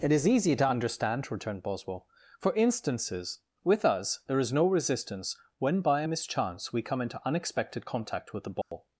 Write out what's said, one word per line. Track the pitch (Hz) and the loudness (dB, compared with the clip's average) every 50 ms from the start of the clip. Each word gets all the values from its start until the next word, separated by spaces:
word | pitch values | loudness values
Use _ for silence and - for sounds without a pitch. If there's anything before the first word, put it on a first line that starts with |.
"It | - 143 | 4 4
is | 151 147 135 | 4 4 6
easy | 190 254 247 190 180 139 | 6 4 6 4 4 4
to | 120 135 | 4 4
understand," | 135 127 120 117 113 - - 117 110 113 135 135 - | 2 4 2 0 -2 -2 0 -2 0 0 -2 -4 -4
returned | 113 101 - 110 101 95 | -6 -6 -4 -6 -6 -4
Boswell. | - 101 98 92 - - 92 90 _ _ _ _ _ - - _ | -4 -4 -4 -4 -4 -8 -8 -8 _ _ _ _ _ -20 -20 _
"For | - 190 180 | 0 0 2
instances, | 214 226 247 233 - - 151 127 113 - - 98 90 90 - - _ _ _ _ _ _ | 4 2 2 2 0 -2 -2 -2 -2 -4 -6 -6 -6 -6 -8 -12 _ _ _ _ _ _
with | 170 202 208 - | 2 2 4 4
us | 156 104 92 101 - - - _ - | 2 2 2 -2 -6 -6 -8 _ 0
there | 135 135 | 0 2
is | 131 113 | 2 2
no | 127 147 165 | 2 2 4
resistance | 185 190 170 139 - 135 113 - - 107 95 95 - - - _ _ _ _ | 4 4 2 2 0 -2 -2 -2 -8 -8 -8 -8 -10 -10 -12 _ _ _ _
when | 131 135 170 196 | 0 2 2 2
by | 185 156 143 147 | 2 2 2 2
a | 156 | 0
mischance | 160 165 156 - - - 143 113 92 85 92 - - | -2 -4 -4 -6 -4 -2 -2 -2 -2 -4 -8 -10 -4
we | - 117 | -4 -4
come | 113 - 139 127 | -2 -2 -2 -2
into | 123 117 - - - | -2 -4 -6 -6 -4
unexpected | 127 147 175 - - - 120 113 - - 117 - | -2 -2 -2 -4 -2 -2 -2 -4 -2 -6 -10 -6
contact | - - 117 110 - - 90 - - - | -4 -4 -4 -4 -4 -6 -8 -6 -6 -10
with | 104 - | -8 -8
the | 95 | -6
ball. | 92 - - _ 85 78 _ _ _ | -6 -6 -6 _ -10 -14 _ _ _